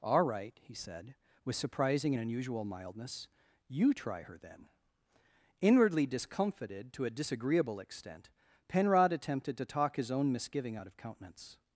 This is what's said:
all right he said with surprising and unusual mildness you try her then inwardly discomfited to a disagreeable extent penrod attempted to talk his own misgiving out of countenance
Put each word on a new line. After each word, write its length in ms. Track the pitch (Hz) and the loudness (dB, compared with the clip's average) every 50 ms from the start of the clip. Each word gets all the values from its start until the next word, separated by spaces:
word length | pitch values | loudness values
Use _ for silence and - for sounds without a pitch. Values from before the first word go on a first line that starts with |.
all 220 | - 107 127 165 180 | 0 4 4 4 4
right 360 | 135 110 101 101 113 _ - | 2 0 -4 -6 -10 _ -18
he 120 | _ - - | _ -16 -14
said 420 | - - 104 85 82 92 123 131 _ _ _ _ _ _ | -12 -12 -10 -12 -12 -12 -14 -18 _ _ _ _ _ _
with 100 | 131 120 | -6 -4
surprising 580 | - - 131 - - 135 135 143 143 135 156 | -2 -4 -4 0 0 2 2 2 2 2 0
and 100 | 135 120 | 0 0
unusual 440 | 113 113 117 123 127 131 120 110 104 | 0 -2 -2 -4 -4 -4 -4 -4 -4
mildness 640 | 101 98 92 92 92 95 110 120 131 - - - _ _ _ _ _ _ _ _ | -6 -8 -10 -10 -12 -12 -12 -12 -12 -12 -14 -14 _ _ _ _ _ _ _ _
you 260 | _ 127 147 220 285 | _ -2 2 4 4
try 300 | 269 - - 117 98 87 | 2 2 -4 -6 -6 -6
her 140 | 82 - 87 | -10 -14 -16
then 320 | 82 - 92 - - - - _ _ _ _ _ _ _ _ _ _ _ _ _ _ _ _ _ _ | -16 -16 -18 -18 -18 -20 -20 _ _ _ _ _ _ _ _ _ _ _ _ _ _ _ _ _ _
inwardly 460 | 185 202 240 262 233 208 165 156 143 | 6 8 8 10 8 6 6 2 2
discomfited 840 | 131 127 120 - - - - 196 208 190 - 127 98 98 98 110 127 | 2 0 -6 -6 -6 -2 -2 -2 -2 -2 -6 -12 -10 -10 -12 -12 -12
to 120 | - - 131 | -6 -4 -4
a 60 | 117 | -4
disagreeable 680 | 113 135 151 - 147 113 117 135 156 175 151 123 104 98 | -2 -4 -4 -4 -4 -4 0 2 2 2 2 0 -4 -8
extent 520 | 95 _ - - - 101 80 80 - - _ _ _ _ _ _ _ - | -10 _ -16 -16 -14 -14 -14 -14 -18 -20 _ _ _ _ _ _ _ 0
penrod 420 | - 185 196 202 196 185 185 175 | 2 2 4 6 8 6 6 6
attempted 460 | 175 147 - - 139 131 - - 127 | 4 -2 -2 -2 -4 -2 -2 -4 -6
to 80 | - 131 | -6 -8
talk 320 | - - 147 147 143 - | -4 0 0 0 0 0
his 140 | - 123 113 | -2 -2 0
own 200 | 127 135 143 143 | 0 0 2 2
misgiving 460 | 127 117 - - - 143 123 120 110 | 0 -2 -4 -6 -6 -6 -6 -4 -8
out 120 | 110 113 | -8 -12
of 100 | 101 - | -14 -16
countenance 600 | - - 113 110 _ 95 90 82 - - - - _ _ _ _ | -14 -14 -14 -12 _ -16 -18 -16 -18 -20 -20 -20 _ _ _ _